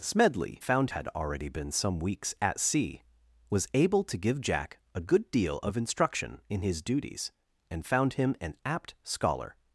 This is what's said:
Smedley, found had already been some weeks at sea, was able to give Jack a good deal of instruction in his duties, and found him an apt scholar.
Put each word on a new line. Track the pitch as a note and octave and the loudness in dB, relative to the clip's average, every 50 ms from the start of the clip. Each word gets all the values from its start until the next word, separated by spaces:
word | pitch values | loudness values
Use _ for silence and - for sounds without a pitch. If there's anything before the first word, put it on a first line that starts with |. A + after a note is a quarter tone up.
Smedley, | - - - G3+ A#3+ G3 B2+ F#2 B1+ G#1 - - | -6 0 4 6 6 6 6 2 -2 -4 -6 -8
found | - - B2+ C3 C3+ | -2 2 2 2 2
had | C3 - D#2 C#2 - | 2 0 -4 -6 -6
already | - E2+ D#2 D2 D2 C#2+ D2 C#2+ | -4 -4 -2 -2 -2 -4 -4 -6
been | - D#2+ D2 C#2+ | -6 -6 -6 -4
some | - - - G2+ F#2 D#2+ | -2 0 0 0 0 0
weeks | E2 G2 F#2+ - - - - _ | 0 -2 -2 -2 -6 -10 -4 _
at | G#2 F#2+ - - | 0 0 0 0
sea, | - - - D#3 A#2 D2 - - _ _ _ _ _ _ _ _ _ _ | -2 0 0 0 0 -2 -6 -14 _ _ _ _ _ _ _ _ _ _
was | G#2+ G2 - - - | 0 0 0 2 4
able | C3 D#3+ F#3 G3+ G3 G3 | 4 4 6 4 2 2
to | - - | 0 -6
give | F#2 F2+ A2 C3 C#3+ | -2 0 0 0 0
Jack | A#2+ - E2+ D2 C#2+ - - _ _ _ _ | 0 0 0 0 -2 -6 -12 _ _ _ _
a | F#2 | -8
good | E2 - E3 G#3 A3+ _ | 2 4 4 4 4 _
deal | - B2 F#2+ D#2 C#2+ D2 | 2 2 2 2 0 -2
of | - G2+ G2 | -2 -2 -2
instruction | A#2+ A#2 - - - E3+ - - - - - - - _ _ | -2 -2 -2 0 0 0 0 0 -4 -6 -6 -10 -16 _ _
in | G2+ F#2+ | -4 -2
his | F#2+ G2 F2 D#2+ | 0 0 -2 -2
duties, | D#2+ - B2+ C#3+ - - - - - - _ _ _ _ _ _ _ _ | -2 0 -2 -2 -2 -4 -10 -10 -10 -10 _ _ _ _ _ _ _ _
and | F2 E2 D#2+ | -8 -8 -2
found | - B2+ B2+ C3+ C3 - | 0 2 2 2 2 2
him | - C3 C3 C3+ - | 2 0 0 0 -2
an | - - - _ _ | -6 -8 -8 _ _
apt | C3+ D#3 F3 - - - _ | -6 -6 -6 -8 -14 -20 _
scholar. | _ - - - - F2+ C#2 B1+ B1 - - _ _ _ | _ -10 -6 -2 0 0 0 -2 -6 -12 -14 _ _ _